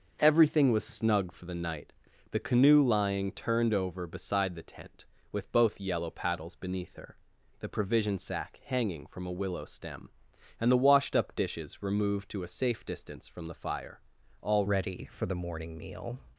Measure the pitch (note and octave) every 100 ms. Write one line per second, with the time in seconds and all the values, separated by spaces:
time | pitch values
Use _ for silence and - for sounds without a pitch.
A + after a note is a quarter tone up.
0 | _ - D3+ D3+ D3+ D#3 C#3 A2 - -
1 | A2 G#2 F2+ - E2+ F2 E2+ D#2 - _
2 | _ _ _ G#2+ - B2 C#3 D3 C3+ G#2+
3 | G2+ G2 G2 - - A#2 A#2 G#2 F#2+ F2
4 | F2 F2+ - G2+ F#2+ E2+ - - E2+ -
5 | - - _ G#2 - A#2 A2+ - F#2+ E2+
6 | E2+ - F2+ F2 E2 - F#2 F#2 E2+ -
7 | - - _ _ _ _ G#2 - G2 A2+
8 | G#2+ G2 - F2 D#2 - - B2+ A2 D#2+
9 | D2 - F2+ F2+ F#2+ E2+ D2 - E2 C#2+
10 | - _ - _ - - A#2 B2+ C3+ C#3
11 | - B2+ - - F#2 E2+ D#2+ - G2 G2+
12 | G#2 G2+ - G2+ F2 - B2+ A#2 - E2+
13 | - C#2+ - - E2 D#2+ E2 D2 C2 -
14 | - _ - - - G#2 G2 G2 F#2 F#2
15 | - - F#2+ F2+ F2 E2 E2 E2 F2+ F#2
16 | F#2 B2+ -